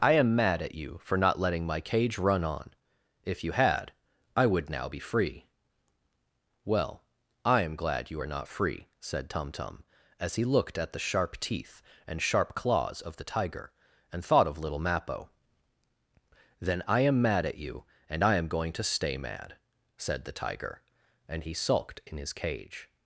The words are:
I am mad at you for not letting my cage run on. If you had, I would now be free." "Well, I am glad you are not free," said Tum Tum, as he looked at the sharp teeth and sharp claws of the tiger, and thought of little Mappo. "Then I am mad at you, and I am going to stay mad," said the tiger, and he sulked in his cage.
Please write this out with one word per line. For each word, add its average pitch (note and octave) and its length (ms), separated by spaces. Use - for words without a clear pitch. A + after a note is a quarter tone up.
I C#3 100
am B2 220
mad F#2 280
at - 100
you D#2 300
for - 120
not F#2+ 240
letting F2 280
my D#2+ 120
cage A2+ 380
run F#2+ 260
on. D2+ 280
If - 200
you E2 80
had, A2 400
I B2+ 120
would F2 200
now C2+ 220
be D2+ 120
free." F2 480
"Well, G2 380
I A#2+ 200
am D#2 120
glad D#2 340
you D#2 120
are C#2+ 140
not - 220
free," C2+ 340
said C#2+ 260
Tum D2 240
Tum, - 340
as F2+ 140
he A#2 100
looked B2+ 320
at E2 160
the - 60
sharp - 420
teeth - 400
and E2+ 140
sharp - 320
claws - 480
of - 160
the - 80
tiger, - 480
and F2+ 100
thought C3 240
of D2 120
little D2+ 200
Mappo. E2 520
"Then F2+ 280
I A2 140
am C3+ 220
mad G2 240
at - 100
you, C#2+ 280
and E2 160
I G#2+ 120
am E2+ 180
going E2 200
to - 100
stay C#2 340
mad," B1+ 380
said C#2 280
the - 140
tiger, - 440
and D#2+ 160
he E2 120
sulked - 500
in D2+ 140
his - 160
cage. - 560